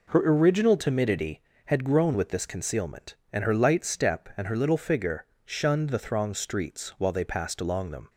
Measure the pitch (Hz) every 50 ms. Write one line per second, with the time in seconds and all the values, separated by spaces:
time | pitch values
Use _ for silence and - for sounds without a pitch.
0 | _ - - 165 - 156 151 151 160 180 180 202 214 233 208 147 - 147 131 127
1 | 127 113 98 78 80 78 76 _ _ _ _ _ _ - 147 135 127 135 139 156
2 | 170 170 131 101 90 - - 90 - - - 95 - - - 110 92 80 - -
3 | _ - - _ _ _ - 104 92 113 107 110 120 135 160 175 - - - -
4 | 139 104 85 - _ - - - 98 95 113 113 135 151 165 151 - - 165 123
5 | 95 85 80 - - _ _ _ _ - - - - 147 147 151 156 147 127 107
6 | - - 117 107 104 104 98 - - - - 104 85 - _ - - - - _
7 | 95 95 87 92 87 - - 90 82 - - - 90 85 90 95 92 87 73 64
8 | - - _